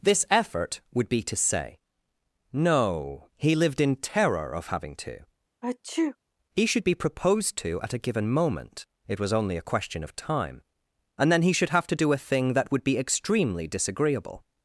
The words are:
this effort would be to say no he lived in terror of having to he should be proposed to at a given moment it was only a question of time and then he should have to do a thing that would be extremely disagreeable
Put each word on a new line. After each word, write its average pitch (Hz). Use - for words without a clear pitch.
this 202
effort 196
would 120
be 117
to -
say -
no 101
he 156
lived 156
in 139
terror 87
of 82
having 76
to -
he 220
should 226
be 180
proposed 202
to 85
at 117
a 123
given 110
moment 135
it 101
was 101
only 101
a 80
question 98
of -
time 92
and 151
then 170
he 180
should 170
have 170
to 170
do 151
a 135
thing 127
that 131
would 135
be 131
extremely 127
disagreeable 98